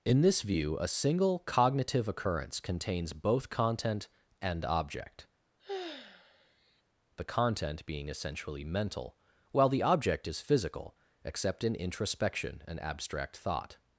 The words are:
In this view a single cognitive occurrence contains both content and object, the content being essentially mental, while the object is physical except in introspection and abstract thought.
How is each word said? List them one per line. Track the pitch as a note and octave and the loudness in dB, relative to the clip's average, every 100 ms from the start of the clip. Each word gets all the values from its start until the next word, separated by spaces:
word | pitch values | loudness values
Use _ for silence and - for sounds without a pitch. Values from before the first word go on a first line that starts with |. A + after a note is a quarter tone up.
In | - B2+ | 6 6
this | F3 G3 | 6 4
view | G2+ E2+ D2+ D#2 | 2 2 2 0
a | F2+ | 0
single | - C3+ F3 F#3+ F3+ | 2 2 4 2 0
cognitive | - - B2+ C#3 B2+ B2+ A2 | 0 4 6 4 2 0 0
occurrence | - G2+ E2 B1+ - | -2 0 0 -2 -6
contains | - F2 - F2+ E2 | -4 -2 0 -2 -4
both | D2+ G2+ B2+ - | -2 2 2 0
content | - A2+ A2+ A2+ G#2 - _ _ _ | 0 0 2 -2 -2 -6 _ _ _
and | F#2+ E2+ | -2 -2
object, | C2+ E2 D2 - - - - _ _ _ - G4 F4 C#4 - - - _ _ _ _ _ _ _ _ - | 0 0 0 -6 -10 -16 -20 _ _ _ -8 -8 -8 -12 -16 -20 -20 _ _ _ _ _ _ _ _ -12
the | |
content | E2 - A#2+ G#2 D2+ D#2+ | -4 0 2 0 -4 -4
being | - D2+ C#2+ | -6 -6 -6
essentially | - D2+ D2+ - C#2+ | -6 -6 -8 -8 -8
mental, | D2 F#2 G#2 - B1 _ _ _ _ | -4 -2 -2 -4 -10 _ _ _ _
while | C#3+ C3+ | 4 4
the | C3 | 4
object | A2 F3 G#2 D#2+ - | 4 4 2 0 -2
is | D#2 | -8
physical | - C#3+ E2 C#2 - _ _ _ | 2 2 2 -6 -12 _ _ _
except | - - G2 - | -8 -2 -2 0
in | A2+ | -2
introspection | A2+ F2+ - G#2 - G2+ - - C#2+ - | 0 -4 -2 -4 0 -2 -2 -6 -8 -10
and | E2 | -6
abstract | D#2 D2 - D2 C#2 - | -6 -6 -6 -6 -6 -6
thought. | G2 D2+ - - _ | -4 -4 -6 -20 _